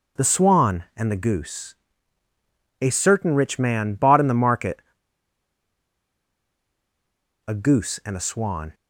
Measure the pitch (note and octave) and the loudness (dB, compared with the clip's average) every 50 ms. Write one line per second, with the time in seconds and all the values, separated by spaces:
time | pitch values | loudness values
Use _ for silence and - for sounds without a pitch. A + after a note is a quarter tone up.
0 | _ _ _ - C3+ - - - F#3 G3 F#3+ E3+ C3+ G#2+ F#2 F2 E2+ _ _ - | _ _ _ -4 -2 -2 0 2 4 4 6 4 4 2 0 -4 -8 _ _ -6
1 | A2+ A2+ G#2 F#2 G2 A#2 G#2+ E2 D2+ - - - - - - _ _ _ _ _ | -4 -4 -2 -2 -2 -2 -2 -2 -4 -10 -14 -14 -16 -16 -20 _ _ _ _ _
2 | _ _ _ _ _ _ _ _ _ _ _ _ _ _ _ _ C3 C3 - - | _ _ _ _ _ _ _ _ _ _ _ _ _ _ _ _ -4 -2 -2 2
3 | - F#3+ G3+ F#3+ - F3 D3 C#3 C#3 - - - B2+ A#2+ A#2 A2 G#2+ G#2+ G2+ G2 | 4 2 2 4 2 0 0 0 0 0 -2 -2 0 0 0 -2 -2 -4 -2 0
4 | C#3 C3+ C#3+ D3 C#3+ C3+ A#2+ A#2+ B2 A#2+ A#2+ - - F#2+ - _ _ _ _ _ | 4 4 6 6 4 2 2 2 2 2 0 0 -4 -8 -8 _ _ _ _ _
5 | _ _ _ _ _ _ _ _ _ _ _ _ _ _ _ _ _ _ _ _ | _ _ _ _ _ _ _ _ _ _ _ _ _ _ _ _ _ _ _ _
6 | _ _ _ _ _ _ _ _ _ _ _ _ _ _ _ _ _ _ _ _ | _ _ _ _ _ _ _ _ _ _ _ _ _ _ _ _ _ _ _ _
7 | _ _ _ _ _ _ _ _ _ - A2 G#2 G#2 C#3 C#3+ A#2 F#2 - - - | _ _ _ _ _ _ _ _ _ -8 -8 -2 2 2 2 2 0 -4 -10 -10
8 | _ G#2+ G2 F#2 - - - A2 A2 G#2 F#2 D#2+ D#2 D#2+ - _ _ | _ -10 -8 -6 -8 -8 -6 -6 -6 -6 -6 -6 -8 -12 -16 _ _